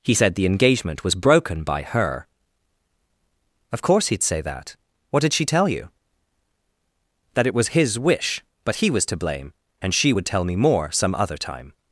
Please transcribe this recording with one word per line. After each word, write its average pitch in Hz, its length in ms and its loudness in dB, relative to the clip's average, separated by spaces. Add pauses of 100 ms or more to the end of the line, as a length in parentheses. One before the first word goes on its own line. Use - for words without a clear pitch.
He 127 100 2
said 101 220 2
the 98 100 0
engagement 95 580 2
was 92 120 0
broken 95 480 2
by 73 200 -4
her." 73 440 -4 (1400)
"Of 117 100 -6
course 202 260 2
he'd 104 160 -2
say 80 180 -2
that. 69 340 -10 (340)
What 143 120 2
did 151 120 2
she 156 120 0
tell 175 240 2
you?" 87 200 -6 (1400)
"That 123 140 0
it 131 60 -2
was 117 160 0
his 123 300 2
wish, - 440 -2 (220)
but 113 120 -2
he 220 120 2
was 110 180 2
to 92 100 -4
blame, 73 360 -6 (280)
and 92 120 -2
she 143 200 2
would 98 160 0
tell 92 180 0
me 90 120 -2
more 98 360 2
some 95 220 0
other 76 220 -2
time. 65 380 -12 (180)